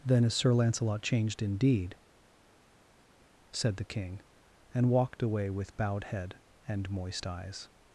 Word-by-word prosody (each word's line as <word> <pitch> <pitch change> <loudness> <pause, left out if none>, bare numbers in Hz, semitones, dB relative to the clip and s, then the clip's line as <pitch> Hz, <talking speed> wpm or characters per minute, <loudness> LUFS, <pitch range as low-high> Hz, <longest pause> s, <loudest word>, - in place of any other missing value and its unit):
'Then 130 -2 +6
is 115 -2 +4
Sir 125 - +5
Lancelot 115 -2 +2
changed 110 -3 0
indeed,' 100 -1 +2 1.6
said 100 - 0
the 110 - -6
king, 100 -2 -8 0.5
and 125 0 +4
walked 125 +1 +2
away 105 -4 0
with 95 0 -6
bowed 100 -2 -2
head 95 +1 -7 0.3
and 100 -2 -4
moist 95 0 -5
eyes. 95 +2 -9
105 Hz, 135 wpm, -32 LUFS, 95-120 Hz, 1.6 s, Then